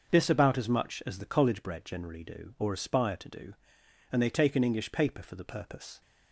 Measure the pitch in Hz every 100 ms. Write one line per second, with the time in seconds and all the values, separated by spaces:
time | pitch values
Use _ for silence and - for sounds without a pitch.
0 | _ 175 - 147 139 127 110 120 - -
1 | - 95 98 - 127 110 95 82 - 90
2 | 85 82 82 - 80 - 107 95 - 131
3 | 113 92 - - - - _ _ _ _
4 | _ 127 120 - 147 139 123 110 - -
5 | 147 - - 92 - 104 - - - -
6 | _ _ _